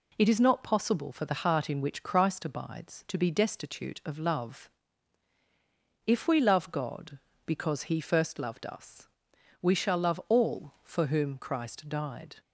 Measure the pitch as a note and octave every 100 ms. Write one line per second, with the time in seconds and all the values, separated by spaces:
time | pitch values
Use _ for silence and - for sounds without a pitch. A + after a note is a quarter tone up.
0 | _ - G#3 A3 B3+ - - G#3 - F3+
1 | C#3 - C#3+ C#3 F3+ D#3+ - C#3+ C#3 -
2 | - F#3 F#3+ - D3 B2+ B2+ - - -
3 | - E3+ F3 D#3+ G#3+ - D3+ - B2+ -
4 | E3+ D3 E3 D3 A#2 - - _ _ _
5 | _ _ _ _ _ _ _ _ _ _
6 | - A#3 - D#4+ A#3 F#3+ - D3 B2 -
7 | - C#3 _ _ - D#3+ E3 D3 - D#3+
8 | - E3 D#3+ - B2 A2+ - - - -
9 | - _ _ _ _ _ F3+ F#3 - F3+
10 | F3 E3 - A#3+ F3+ - C#3+ _ _ -
11 | C#3+ D3+ C#3+ C3+ - B2+ A#2+ - D3+ D3+
12 | D3 A#2+ - - _